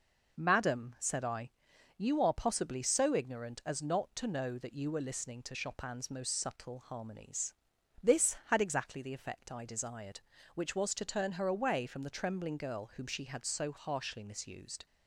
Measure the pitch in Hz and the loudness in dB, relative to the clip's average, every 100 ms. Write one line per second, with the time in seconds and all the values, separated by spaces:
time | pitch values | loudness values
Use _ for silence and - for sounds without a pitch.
0 | _ _ _ - 170 202 202 120 120 117 | _ _ _ -2 6 6 6 2 -2 -4
1 | - 139 123 113 120 _ _ - - - | -2 0 0 -2 -6 _ _ -20 -20 -2
2 | 214 294 185 - 233 - 175 131 123 - | 2 6 6 6 0 2 -2 0 0 4
3 | 277 233 127 120 117 117 - 143 147 175 | 4 4 0 -6 -6 -6 -4 -2 2 2
4 | - - 240 147 127 120 127 139 147 156 | 0 -4 -2 0 0 -2 -6 -2 -2 0
5 | 131 131 - 120 - 131 139 - 127 123 | -2 -4 -6 -8 -8 -6 -6 -6 -8 -6
6 | 127 135 127 - 131 - - 123 - 123 | -6 -4 -2 -2 -2 -6 -10 -10 -8 -8
7 | 110 107 107 - - _ _ _ _ - | -8 -10 -10 -4 -6 _ _ _ _ 2
8 | 208 311 - - - 220 202 147 - 135 | 6 8 6 2 2 4 6 2 0 -8
9 | 131 135 - - - 123 117 113 120 117 | -6 -6 -6 -8 -8 -8 -6 -4 -4 -6
10 | 101 - _ - - - 165 190 202 - | -10 -12 _ -20 -10 -4 -2 0 0 0
11 | 202 208 196 180 190 196 262 151 123 139 | -2 0 0 2 0 2 4 2 0 -4
12 | 139 - 185 190 170 151 139 113 107 - | -6 -2 -2 0 -2 -2 -2 -4 -6 -8
13 | 127 - 131 139 - - 151 147 - 139 | -6 -6 -6 -6 -4 -2 -2 -4 -2 -2
14 | - - 104 104 - 95 98 - - _ | -2 -8 -10 -10 -10 -12 -12 -12 -14 _